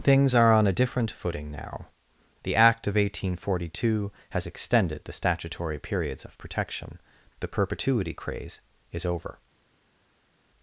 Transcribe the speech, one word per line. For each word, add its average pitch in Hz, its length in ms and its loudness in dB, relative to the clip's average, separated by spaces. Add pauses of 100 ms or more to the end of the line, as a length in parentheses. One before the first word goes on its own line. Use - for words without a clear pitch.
Things 135 320 4
are 117 180 6
on 110 140 6
a 98 80 4
different 120 380 0
footing 76 400 -6
now. - 340 -8 (560)
The - 140 -2
Act 113 320 4
of 101 100 0
eighteen 98 380 0
forty 87 480 -4
two 107 280 0 (200)
has 92 160 0
extended 90 560 0
the - 100 -10
statutory 82 640 -2
periods 78 480 -4
of - 140 -18
protection. 85 600 -6 (400)
The 90 80 -4
perpetuity 98 680 -2
craze - 460 -8 (300)
is 85 140 -4
over. 87 360 -4 (1200)